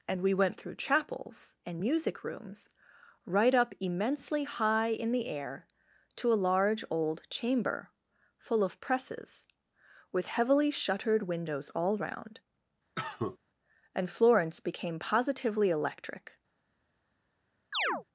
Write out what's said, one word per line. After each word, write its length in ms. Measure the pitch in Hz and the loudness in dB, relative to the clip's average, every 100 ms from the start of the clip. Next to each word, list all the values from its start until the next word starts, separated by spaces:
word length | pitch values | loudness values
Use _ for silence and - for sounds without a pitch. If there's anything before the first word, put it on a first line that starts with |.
| - | -4
And 140 | 190 | 0
we 120 | 190 | 2
went 240 | 190 190 - | 4 2 0
through 180 | - | -10
chapels, 800 | - - 311 - - - - - - | -8 0 0 0 -10 -10 -10 -12 -10
and 180 | 180 165 | -8 -4
music 420 | 202 320 220 - | 0 0 0 -4
rooms, 460 | - - - 196 - _ _ - - _ | -8 -8 -10 -12 -12 _ _ -20 -20 _
right 300 | - 190 233 | 0 4 6
up 200 | 254 233 - | 4 2 0
immensely 640 | 185 175 220 294 - 302 | -2 0 0 -2 -2 -2
high 440 | 277 - 214 220 226 | -2 0 2 2 0
in 240 | 220 226 | -2 0
the 140 | 247 - | -2 -2
air 400 | 147 135 139 _ _ _ _ _ - | -6 -6 -10 _ _ _ _ _ -2
to 160 | 240 | 2
a 100 | 220 | 2
large 420 | 185 185 196 220 - | 4 4 4 2 -2
old 340 | 165 156 160 - | 0 0 -2 -6
chamber, 600 | - 226 262 - - - _ _ _ _ _ | -4 0 2 0 -4 -10 _ _ _ _ _
full 240 | - 220 | 0 2
of 180 | 185 - | 2 -2
presses, 640 | - 262 - - - - - _ _ _ _ - _ | -2 -2 -2 -10 -8 -10 -10 _ _ _ _ -20 _
with 160 | 185 180 | -4 -2
heavily 440 | - 240 277 294 | 0 4 4 4
shuttered 520 | 277 - 196 226 220 | 0 -2 -2 2 0
windows 460 | 180 170 160 143 - | 2 -2 -2 -4 -4
all 260 | 170 175 208 | 0 0 0
round. 440 | - - - 214 _ _ _ _ _ - - - 107 - _ _ _ _ _ | -4 -6 -12 -18 _ _ _ _ _ -8 -8 -4 -6 -6 _ _ _ _ _
And 160 | - 180 | -4 -4
Florence 500 | - 233 226 165 - | 4 6 6 2 -4
became 400 | 180 - 180 165 | -6 -6 -6 -6
positively 720 | - 214 254 262 233 214 202 | 0 0 0 -2 -2 2 2
electric 680 | 156 147 - - - - _ _ _ _ _ _ _ _ _ _ _ _ _ _ - - 659 - | 2 -2 -4 -14 -14 -18 _ _ _ _ _ _ _ _ _ _ _ _ _ _ -4 -2 -4 -6